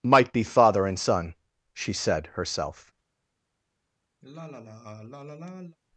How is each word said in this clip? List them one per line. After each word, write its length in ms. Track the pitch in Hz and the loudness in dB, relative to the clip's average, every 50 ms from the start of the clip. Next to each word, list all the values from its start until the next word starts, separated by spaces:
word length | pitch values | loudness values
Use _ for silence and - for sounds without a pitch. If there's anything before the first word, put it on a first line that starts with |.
| - | 4
"Might 300 | 123 139 131 123 - - | 6 6 6 6 6 0
be 100 | 120 107 | -2 -2
father 440 | - - 123 117 110 98 101 95 | 2 6 6 8 8 6 4 0
and 120 | 98 95 92 | 0 -2 -2
son," 360 | - - 107 90 85 85 82 _ _ _ _ _ _ _ | 0 0 0 0 -2 -6 -12 _ _ _ _ _ _ _
she 200 | _ - - - | _ -8 -6 -6
said 340 | 98 - - 107 90 78 80 - - | -6 -2 0 0 0 -2 -4 -8 -8
herself. 580 | - 87 - - - 78 71 - - - _ _ _ _ _ _ _ _ _ _ _ _ _ _ _ _ _ _ _ _ _ _ _ _ _ _ _ - 135 143 165 165 156 139 120 113 110 110 117 120 107 107 110 110 117 135 143 139 147 147 156 165 180 185 185 180 170 165 _ _ _ _ | -8 -6 -6 -6 -6 -8 -8 -10 -16 -20 _ _ _ _ _ _ _ _ _ _ _ _ _ _ _ _ _ _ _ _ _ _ _ _ _ _ _ -20 -20 -18 -16 -16 -16 -16 -18 -18 -20 -20 -20 -18 -18 -16 -16 -16 -18 -16 -16 -16 -16 -16 -16 -16 -16 -16 -16 -18 -18 -20 _ _ _ _